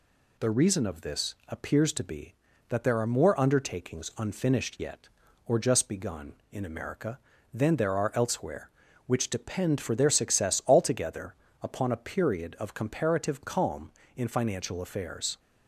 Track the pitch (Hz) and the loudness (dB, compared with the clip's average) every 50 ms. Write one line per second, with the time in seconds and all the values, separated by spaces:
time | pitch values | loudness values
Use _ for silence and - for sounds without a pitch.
0 | _ _ _ _ _ _ _ _ - 113 110 120 160 202 196 175 120 95 85 82 | _ _ _ _ _ _ _ _ -2 0 4 4 4 4 4 2 0 -2 -4 -6
1 | - 78 73 - - - - _ _ - - - - - 143 143 156 147 - - | -8 -6 -6 -4 -6 -6 -8 _ _ -12 -12 -10 -2 2 4 4 4 4 0 -4
2 | - - 78 73 - - _ _ _ _ _ _ _ _ 123 117 - 127 117 113 | -6 -6 -8 -10 -10 -16 _ _ _ _ _ _ _ _ -6 -2 0 0 0 2
3 | 110 113 120 123 156 196 202 - 131 139 143 139 135 - - 90 - - - 80 | 0 0 2 4 6 4 6 4 4 4 4 2 2 -2 -8 -8 -8 -10 -12 -12
4 | 78 - - - 110 104 101 - - 131 135 113 - - - - 78 71 - _ | -12 -12 -8 -6 -6 -6 -4 -2 2 2 2 2 0 -4 -8 -8 -10 -10 -10 _
5 | - - _ _ _ _ _ _ _ - 120 113 107 123 127 - - - 107 95 | -20 -20 _ _ _ _ _ _ _ -2 0 2 4 4 4 4 2 0 -6 -8
6 | 101 101 82 76 71 69 - _ _ _ - 104 98 82 80 - 69 73 78 _ | -6 -8 -8 -8 -12 -14 -16 _ _ _ -8 -8 -8 -6 -6 -8 -8 -8 -10 _
7 | - 110 120 - _ _ _ _ _ _ - 117 139 160 165 120 107 98 95 98 | -8 -8 -8 -8 _ _ _ _ _ _ -2 2 4 4 4 4 2 2 2 2
8 | 101 107 - 120 120 - - - - 80 73 - - - _ _ _ _ _ _ | 0 2 2 2 0 0 0 -6 -6 -10 -10 -12 -12 -16 _ _ _ _ _ _
9 | _ - 123 127 - - - - - - - - 185 165 147 135 - - 117 113 | _ 0 0 0 2 -2 -4 -6 -6 -6 -4 0 2 2 2 0 0 -4 0 2
10 | 139 151 - - 117 - - - 107 92 - - - - 135 165 - - 123 - | 4 4 4 2 2 2 0 0 2 0 0 -2 6 6 6 6 6 4 -2 -2
11 | 87 80 - - - - - _ _ _ _ _ - - - - 131 123 120 - | -4 -6 -6 -8 -12 -12 -16 _ _ _ _ _ -10 -10 -2 -2 0 0 0 -2
12 | _ - - 196 180 143 101 85 82 82 - - 110 101 - - 110 107 - - | _ -6 0 2 2 2 2 0 -4 -8 -8 -10 -10 -10 -6 -6 -6 -6 -4 -2
13 | 156 160 170 143 - - 143 - - - - 190 170 107 73 71 71 76 _ _ | 0 0 0 0 0 -4 -6 -6 -10 -4 -2 0 0 0 -2 -8 -14 -16 _ _
14 | - _ _ - 123 113 - 123 117 113 98 92 - - 95 87 90 - - 104 | -20 _ _ -4 -4 -2 0 0 0 0 -2 -4 -6 -6 -6 -8 -8 -6 -6 -8
15 | 90 78 - - - - - _ _ _ _ _ _ | -6 -6 -8 -8 -8 -8 -8 _ _ _ _ _ _